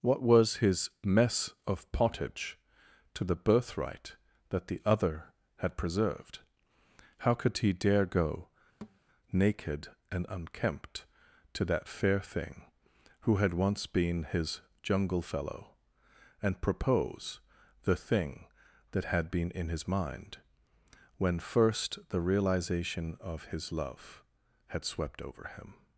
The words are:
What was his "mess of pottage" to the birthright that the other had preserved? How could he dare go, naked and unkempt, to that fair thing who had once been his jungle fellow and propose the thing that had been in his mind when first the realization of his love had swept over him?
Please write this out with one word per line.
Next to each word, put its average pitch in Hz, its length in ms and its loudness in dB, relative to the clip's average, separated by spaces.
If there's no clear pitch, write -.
What 127 200 2
was 117 320 6
his 98 340 2
"mess 104 500 2
of - 240 -4
pottage" - 640 -2
to - 100 -6
the 90 120 2
birthright - 800 0
that 92 160 -2
the - 180 -6
other 95 480 2
had - 200 -4
preserved? 90 640 -2
How 120 160 4
could - 240 0
he 104 120 4
dare 101 360 4
go, 80 400 -2
naked 92 560 0
and 87 160 -4
unkempt, - 760 -6
to 98 100 0
that 85 240 -2
fair 98 320 2
thing - 500 -8
who 107 160 4
had 98 140 2
once 98 340 0
been 87 360 0
his 80 380 -2
jungle 92 420 0
fellow - 520 -8
and 98 220 0
propose - 800 0
the 92 140 4
thing 85 500 -2
that 95 140 -2
had 85 260 0
been 87 180 0
in 85 180 -4
his 82 200 -4
mind 82 500 -4
when 87 240 0
first - 580 2
the 90 100 0
realization 90 1000 0
of 85 280 -10
his - 260 -8
love - 500 -8
had - 180 -8
swept - 360 -6
over - 280 -12
him? - 300 -16